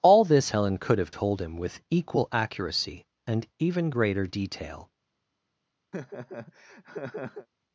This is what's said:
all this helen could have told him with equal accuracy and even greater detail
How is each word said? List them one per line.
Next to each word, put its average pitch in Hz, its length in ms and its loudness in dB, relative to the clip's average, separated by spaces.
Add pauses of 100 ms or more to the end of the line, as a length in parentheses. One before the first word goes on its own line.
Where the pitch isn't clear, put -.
all 202 220 10
this 147 240 4
helen 101 300 2
could - 180 2
have 90 140 -2
told 101 320 -2
him 85 160 -8
with 87 240 -8 (100)
equal 165 400 0
accuracy 104 760 -4 (220)
and 113 180 -2 (140)
even 170 300 0
greater 104 360 0
detail 90 680 -8 (2750)